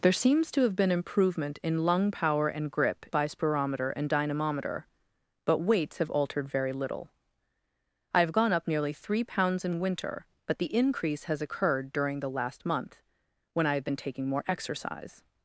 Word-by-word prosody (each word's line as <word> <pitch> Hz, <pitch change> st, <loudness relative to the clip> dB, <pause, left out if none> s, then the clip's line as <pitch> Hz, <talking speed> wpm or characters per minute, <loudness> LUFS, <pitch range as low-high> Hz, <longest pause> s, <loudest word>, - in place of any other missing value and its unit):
There 180 Hz, -, +7 dB
seems 285 Hz, +11 st, +4 dB
to 280 Hz, -, +2 dB
have 235 Hz, -6 st, +3 dB
been 195 Hz, 0 st, +4 dB
improvement 175 Hz, -4 st, +1 dB
in 160 Hz, 0 st, 0 dB
lung 180 Hz, +4 st, +4 dB
power 150 Hz, -6 st, +2 dB
and 150 Hz, -1 st, -4 dB
grip 150 Hz, +1 st, 0 dB
by 150 Hz, -2 st, +2 dB
spirometer 140 Hz, -4 st, -1 dB
and 145 Hz, -, -3 dB
dynamometer, 150 Hz, 0 st, -1 dB, 0.6 s
but -, -, +4 dB
weights 175 Hz, -2 st, +1 dB
have 165 Hz, -2 st, -1 dB
altered 145 Hz, -1 st, -1 dB
very 135 Hz, -1 st, -1 dB
little. 135 Hz, 0 st, -5 dB, 1.0 s
I 175 Hz, -, +8 dB
have 170 Hz, -2 st, +2 dB
gone 220 Hz, +2 st, +4 dB
up 170 Hz, -1 st, +1 dB
nearly 150 Hz, -2 st, 0 dB
three 210 Hz, +9 st, -2 dB
pounds 185 Hz, -3 st, +1 dB
in 175 Hz, -1 st, -2 dB
winter, 185 Hz, -1 st, -3 dB, 0.2 s
but 160 Hz, -, -1 dB
the 175 Hz, +1 st, -3 dB
increase 220 Hz, -, +1 dB
has 155 Hz, -3 st, -2 dB
occurred 135 Hz, -2 st, 0 dB
during 140 Hz, -1 st, -1 dB
the 135 Hz, -, -3 dB
last 130 Hz, -2 st, -5 dB
month, -, -, -3 dB, 0.5 s
when 165 Hz, -1 st, +1 dB
I 145 Hz, -, +3 dB
have 140 Hz, -2 st, -1 dB
been 140 Hz, +1 st, -2 dB
taking 135 Hz, 0 st, -5 dB
more 140 Hz, +1 st, -1 dB
exercise. 185 Hz, -2 st, -5 dB
155 Hz, 180 wpm, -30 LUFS, 145-185 Hz, 1.0 s, I